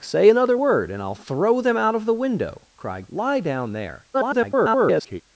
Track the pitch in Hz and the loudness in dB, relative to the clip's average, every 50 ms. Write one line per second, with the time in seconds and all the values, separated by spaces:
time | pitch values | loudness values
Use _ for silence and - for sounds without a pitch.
0 | - - - 156 185 208 226 240 254 247 247 240 285 285 214 123 90 80 98 101 | -8 -2 0 6 6 6 6 6 4 2 2 2 2 2 2 2 0 -2 -6 -6
1 | 98 95 104 - - - 135 139 185 226 240 254 240 247 233 220 220 220 226 226 | -6 -6 -8 -8 -8 -6 -2 0 2 2 2 2 2 0 0 2 0 0 0 0
2 | 214 226 226 226 262 269 240 156 101 76 - - _ _ _ _ - 110 92 95 | -2 -2 -2 -2 -2 -2 -2 -2 -4 -6 -6 -14 _ _ _ _ -10 -10 -10 -10
3 | 95 - - 175 226 269 285 269 180 156 135 131 123 110 101 107 104 85 - - | -12 -10 -8 -6 -4 -2 -2 -2 -2 -4 -4 -4 -6 -6 -6 -8 -8 -10 -12 -14
4 | _ _ - 262 233 262 247 240 226 208 233 262 190 220 220 269 214 131 131 - | _ _ -2 -2 -2 0 0 -2 -2 0 0 0 2 2 2 2 4 2 2 0
5 | - - 98 85 _ _ _ | -2 -6 -12 -14 _ _ _